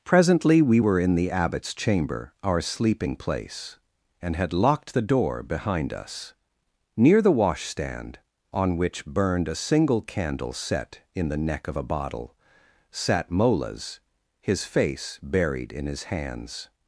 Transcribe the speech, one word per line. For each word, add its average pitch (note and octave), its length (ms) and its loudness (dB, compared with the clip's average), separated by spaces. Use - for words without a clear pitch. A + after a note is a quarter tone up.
Presently E3 580 6
we A#2+ 180 6
were G#2 220 4
in F2+ 160 4
the F2+ 160 2
abbot's F2 440 -2
chamber, C#2+ 580 -2
our F2+ 180 0
sleeping F#2 560 -2
place, - 600 -8
and E2+ 160 -2
had E2+ 160 -2
locked B2 440 0
the B2 80 2
door G2 400 0
behind D#2 500 -2
us. - 420 -12
Near E3+ 260 8
the G3 100 6
washstand, C#2+ 880 -2
on F#2 240 0
which E2+ 280 -2
burned F2+ 420 0
a D#2+ 80 -4
single D3+ 460 2
candle C#2 520 -4
set - 460 -6
in F2 140 -2
the D2+ 100 -2
neck D#2 300 -4
of D2+ 100 -6
a D2 60 -4
bottle, B1+ 520 -6
sat - 400 -2
Molas, E2+ 720 0
his - 240 -2
face - 580 -4
buried C#2 500 -2
in C#2+ 140 -6
his C#2+ 180 -6
hands. B1+ 640 -8